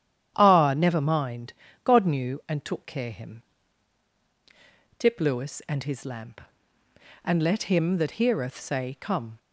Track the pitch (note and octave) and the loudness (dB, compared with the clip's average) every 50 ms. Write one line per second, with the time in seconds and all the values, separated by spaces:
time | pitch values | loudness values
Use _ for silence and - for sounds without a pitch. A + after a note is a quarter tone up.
0 | _ _ _ _ _ _ _ - G#3 G3 F#3 E3+ D3+ C#3+ C3+ D3 E3+ F3 E3+ D#3+ | _ _ _ _ _ _ _ 6 8 8 8 8 6 4 2 2 2 2 2 0
1 | C#3 D#3 D#3+ D#3 C#3 B2+ A#2+ A#2+ A#2+ A#2+ - _ - - _ _ _ - B3 A#3+ | 0 0 0 0 -2 -4 -8 -10 -12 -14 -18 _ -20 -20 _ _ _ 4 4 6
2 | G3 F3 D3 C3+ B2+ B2 C3 D3 _ - D#3 C#3+ _ - - - _ - - D3 | 6 4 0 0 -2 -4 -6 -8 _ -6 -6 -6 _ -6 -8 -8 _ -10 -8 -8
3 | A#2+ A#2+ G#2+ - A#2 A2+ A2+ A#2 _ _ _ _ _ _ _ _ _ _ _ _ | -8 -8 -10 -12 -14 -16 -16 -18 _ _ _ _ _ _ _ _ _ _ _ _
4 | _ _ _ _ _ _ _ _ _ _ _ _ - - _ _ _ _ _ _ | _ _ _ _ _ _ _ _ _ _ _ _ -20 -20 _ _ _ _ _ _
5 | - F#3 - - D#3+ D3 C3 A#2+ C3 D3 - - - - D3 C#3 - D3 C#3 - | 0 0 0 2 -2 -2 -2 -2 -6 -10 -12 -14 -8 -6 -6 -4 -4 -6 -8 -8
6 | - C3+ B2 A2+ A2 A#2+ A#2 - - _ _ _ _ _ _ _ _ _ _ _ | -8 -12 -12 -12 -14 -16 -18 -20 -20 _ _ _ _ _ _ _ _ _ _ _
7 | - - - - - - E3+ E3+ D#3 E3 G3 A3 - - F#3+ E3+ D#3+ E3+ F#3+ E3+ | -20 -20 -20 -10 -4 -2 0 2 2 0 0 -2 -2 0 0 2 2 0 0 0
8 | D#3+ D3 - - A#3 B3 A3 D#3 B2+ C3 - - - - D3 C3 B2+ B2+ C3+ _ | -2 -4 -2 -2 0 0 0 -2 -4 -6 -8 -12 -8 -6 -4 -4 -4 -6 -10 _
9 | - - G3 D3 A#2 A2 A2 A2 _ _ | -6 -4 -4 -4 -4 -8 -14 -18 _ _